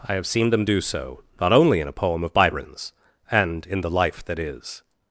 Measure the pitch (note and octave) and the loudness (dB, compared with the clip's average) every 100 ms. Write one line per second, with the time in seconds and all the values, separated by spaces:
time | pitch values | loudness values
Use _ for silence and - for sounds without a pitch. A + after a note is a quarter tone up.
0 | - G2 F2+ A#2 A#2 A2+ G#2 G2 - E2 | -4 -4 -2 0 2 2 2 0 -2 -8
1 | C2 B1 _ _ F2 A#2 E3 F#2 C#2+ - | -8 -14 _ _ 4 6 6 2 -2 -4
2 | F#2+ E2+ E2+ - F2+ C#2+ - - - _ | -2 -2 0 4 4 4 -12 -16 -18 _
3 | _ _ - A2 F2+ E2 E2+ F#2+ E2+ F2+ | _ _ -2 0 0 -4 -4 -4 -2 0
4 | F2 - - E2 D#2 B1+ - - _ _ | 0 -2 -10 -6 -6 -8 -14 -18 _ _
5 | _ | _